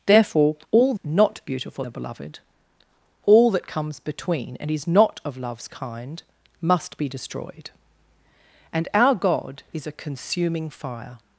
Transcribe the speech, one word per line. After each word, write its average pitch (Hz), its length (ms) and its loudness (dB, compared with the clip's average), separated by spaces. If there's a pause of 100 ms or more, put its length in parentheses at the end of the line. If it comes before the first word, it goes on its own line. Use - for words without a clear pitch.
Therefore 165 500 4 (160)
all 254 220 4 (100)
not 175 420 2
beautiful 131 400 -8
the 127 100 -6
beloved, 123 480 -12 (880)
all 226 260 8
that 190 160 -2
comes 151 320 -6
between 143 600 -6
and 147 100 -6
is 151 180 -4
not 190 380 4
of 131 120 -6
love's 120 300 -10
kind, 127 540 -12 (400)
must 170 360 0
be 143 120 -4
destroyed. - 640 -12 (1000)
And 165 220 -2
our 240 220 4
God 156 480 -2 (100)
is 156 140 -8
a 147 40 -8
consuming 160 800 -6
fire. 123 480 -12 (220)